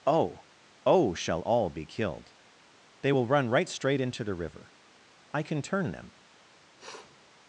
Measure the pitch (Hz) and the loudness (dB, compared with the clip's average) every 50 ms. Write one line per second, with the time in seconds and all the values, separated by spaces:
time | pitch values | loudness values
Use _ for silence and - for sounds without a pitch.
0 | _ 135 151 165 117 87 - - - - - - - - - - - 127 160 190 | _ 2 2 2 2 0 -2 -12 -20 -20 -20 -20 -20 -20 -20 0 4 4 6 6
1 | 151 101 82 - - - 87 82 - - 117 123 104 85 71 80 78 - - - | 6 2 0 -2 -2 -2 -2 -2 0 2 2 2 2 0 -4 -8 -12 -8 -4 -4
2 | 110 95 67 57 60 - - - - - - _ - - - - - - - - | -4 -4 -4 -8 -14 -20 -20 -20 -20 -20 -20 _ -20 -20 -20 -20 -20 -20 -18 -4
3 | - 135 143 135 123 110 139 147 131 113 117 151 160 160 - - - 135 143 135 | 0 2 2 2 2 4 2 2 4 4 2 2 0 0 -6 -4 0 0 0 2
4 | 131 127 123 - 120 104 95 85 85 78 - - - - - - - - - - | 0 -2 -4 -6 -6 -6 -4 -4 -6 -8 -8 -14 -20 -20 -20 -20 -20 -20 -20 -20
5 | - - - - - - - 147 156 - 160 147 131 - 196 196 180 110 73 60 | -20 -20 -20 -20 -16 -6 -6 -6 -4 -2 -4 -4 -4 -2 -2 -2 -2 -4 -6 -8
6 | - - - - - - - - - - - - - - - - - - - - | -12 -18 -20 -20 -20 -20 -20 -20 -20 -20 -20 -20 -20 -20 -20 -20 -18 -18 -18 -18
7 | - - - - - - - - - | -18 -20 -20 -20 -20 -20 -20 -20 -20